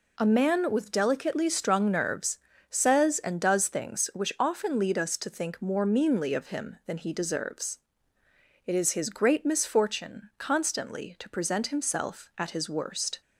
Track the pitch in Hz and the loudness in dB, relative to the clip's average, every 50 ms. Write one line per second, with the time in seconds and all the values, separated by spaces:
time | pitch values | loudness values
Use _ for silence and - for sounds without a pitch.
0 | _ _ _ - 220 214 220 233 262 302 339 359 359 320 - 254 - - - 202 | _ _ _ 2 4 6 6 6 6 4 4 2 2 2 0 -2 -2 -2 0 2
1 | 202 226 269 262 - 320 - 294 330 330 320 - - 214 190 196 208 214 190 170 | 2 2 2 2 0 -2 0 0 0 0 0 0 2 2 4 4 4 2 2 2
2 | 131 - - - - - - _ _ _ _ - _ _ - - - 254 262 285 | 0 0 -2 -4 -4 -6 -6 _ _ _ _ -20 _ _ -4 2 4 6 6 6
3 | 302 311 294 - - 185 180 175 180 185 196 196 190 - - 143 120 - - - | 4 4 2 -2 -4 -4 -4 0 2 4 4 4 2 0 -2 -6 -6 -6 -4 -4
4 | - - - 185 196 - - - 240 302 339 - - 370 294 220 196 190 185 180 | -4 -4 -4 -4 -4 -4 -2 -2 -2 -2 -2 -4 -4 -2 0 0 0 0 0 0
5 | 165 165 - - - - - - 170 165 170 - 190 190 190 202 202 202 208 254 | -2 -2 -4 -6 -6 -10 -6 -6 -6 -6 -6 -6 -4 -2 0 2 2 4 4 4
6 | 311 320 269 185 151 135 139 139 - - - - - - - _ _ - 165 165 | 4 4 2 2 0 0 -2 -2 -4 -6 -8 -8 -8 -10 -14 _ _ -8 -8 -6
7 | - 160 156 - 175 165 160 - - - - - - - - _ _ _ _ _ | -6 -6 -4 -2 -2 -2 -2 -4 -4 -6 -8 -8 -8 -8 -8 _ _ _ _ _
8 | _ _ _ _ _ _ _ _ _ _ _ _ _ - 180 180 175 - - 175 | _ _ _ _ _ _ _ _ _ _ _ _ _ -2 0 2 2 0 0 0
9 | 156 - - - 208 233 302 302 - 294 311 302 - - - 220 214 208 - - | -4 -4 -2 2 4 4 4 4 2 0 0 0 -2 2 4 2 2 4 -2 -8
10 | - - - - - - _ _ - - 269 320 311 - - - - - - - | -8 -12 -16 -16 -18 -20 _ _ -2 0 0 2 2 0 -2 -4 -6 -6 -8 -10
11 | - - 175 _ - - - 190 170 - 185 185 - - 285 294 - - - - | -10 -10 -14 _ -18 -8 -6 -4 -2 0 -2 -2 -2 -2 -4 -2 -2 -2 -2 -2
12 | - - - - - _ _ - 175 165 - 165 160 - 151 156 - - - - | -4 -4 -6 -10 -20 _ _ -8 -8 -4 -4 -6 -6 -4 -4 -6 -6 -6 -6 -6
13 | - - - - _ _ _ | -6 -6 -6 -10 _ _ _